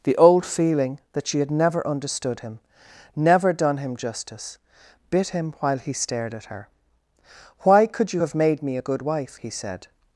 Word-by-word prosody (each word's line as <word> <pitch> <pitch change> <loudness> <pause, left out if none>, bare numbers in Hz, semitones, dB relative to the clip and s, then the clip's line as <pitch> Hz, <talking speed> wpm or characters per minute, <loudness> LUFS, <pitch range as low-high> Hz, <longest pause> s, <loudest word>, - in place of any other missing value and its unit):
The 135 - +1
old 175 +2 +8
feeling 150 -7 0
that 145 0 -5
she 145 - 0
had 145 0 -1
never 170 +2 +1
understood 140 -4 -4
him, 115 -1 -13 0.6
never 180 +4 +5
done 150 -4 0
him 135 -3 -7
justice, 120 -2 -9 0.5
bit 185 +2 +1
him 165 -4 -5
while 140 -2 0
he 135 +2 -8
stared 115 -3 -4
at 110 -1 -13
her. - - -14 0.9
"Why 200 +3 +7
could 225 -3 -3
you 175 - -1
have 165 -2 -2
made 155 -1 +2
me 135 -2 -4
a 125 - -4
good 135 0 -4
wife?" 150 -1 -5
he 115 - -12
said. 100 -4 -9
145 Hz, 185 wpm, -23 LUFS, 130-170 Hz, 0.9 s, old